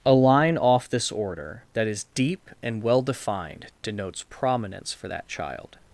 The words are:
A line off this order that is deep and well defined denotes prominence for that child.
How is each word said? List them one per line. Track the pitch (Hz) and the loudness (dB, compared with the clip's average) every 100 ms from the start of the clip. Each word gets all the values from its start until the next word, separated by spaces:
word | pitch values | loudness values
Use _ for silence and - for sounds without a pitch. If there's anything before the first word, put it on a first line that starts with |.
A | 139 | 6
line | 131 131 139 160 165 | 6 8 6 4 4
off | 123 123 - | 4 4 2
this | 123 - | -4 -4
order | - 101 82 76 117 _ | -4 -6 -6 -12 -14 _
that | 117 | -4
is | 110 104 - | -2 -4 -8
deep | - 131 185 - - | -2 -2 -2 -10 -10
and | 120 113 | -6 -2
well | 117 127 | 2 2
defined | 131 127 - 98 80 - - _ | 2 -4 -4 -6 -8 -14 -20 _
denotes | - 104 95 - - | -8 -6 -8 -10 -16
prominence | - 131 123 104 95 - | -4 -2 0 -4 -10 -12
for | - - | -12 -10
that | 85 - | -10 -10
child. | - 76 64 - - _ | -10 -8 -10 -16 -20 _